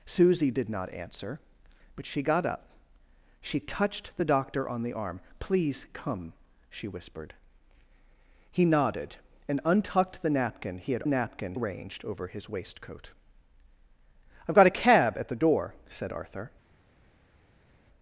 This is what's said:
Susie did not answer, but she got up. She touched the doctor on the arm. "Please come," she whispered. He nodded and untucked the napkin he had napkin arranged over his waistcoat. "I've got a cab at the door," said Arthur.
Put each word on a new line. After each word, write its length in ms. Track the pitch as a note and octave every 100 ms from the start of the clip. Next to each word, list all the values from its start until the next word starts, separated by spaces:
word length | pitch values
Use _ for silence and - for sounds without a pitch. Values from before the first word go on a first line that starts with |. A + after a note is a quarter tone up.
Susie 460 | - - F3+ F3+ C#3
did 180 | A#2+ A2
not 240 | G#2 F#2
answer, 460 | F2+ F2 - G#2 C#3 _ _ - - -
but 100 | -
she 160 | - D3+
got 240 | C#3 E3
up. 220 | D#3+ - - - _ - _ _ _ _
She 180 | - C#3+
touched 520 | - - G3+ - - -
the 80 |
doctor 420 | D#3+ C#3 C3 C#3 C3
on 160 | A#2+
the 100 | A#2+
arm. 260 | A2 G2 F2+ - -
"Please 480 | - F#3+ D#3 B2+ -
come," 400 | - D3+ G#2 E2 - - _ _
she 180 | - G#2+
whispered. 460 | F#2 - D#2+ D2+ - - _ _ - _ - - _ _ - -
He 140 | -
nodded 520 | F3 D3+ B2+ F2 D2 - _ - -
and 120 | C#3+
untucked 560 | D#3+ G3+ - F#3+ F#3 -
the 80 | D#3+
napkin 480 | C#3 A#2+ - G#2 F2+
he 160 | -
had 100 | A#2+ D3+
napkin 480 | C3+ A2+ - F#2+
arranged 520 | F#2 A2 F2 G2+ -
over 220 | A2+ F2+ F2+
his 220 | G#2+ -
waistcoat. 600 | G2 - - - D#2 - - - - _ - - - - - - - - - -
"I've 80 |
got 120 | E3+ F#3
a 40 |
cab 460 | - A#3+ G#3+ A#2+ -
at 120 | A#2+
the 60 |
door," 400 | A#2 D#3+ A#2+ E2+ - -
said 220 | - F#2+
Arthur. 400 | E2 E2+ F#2+ A#2+ - _ _ _ _ _ _ _ _ _ _ _ _ _ _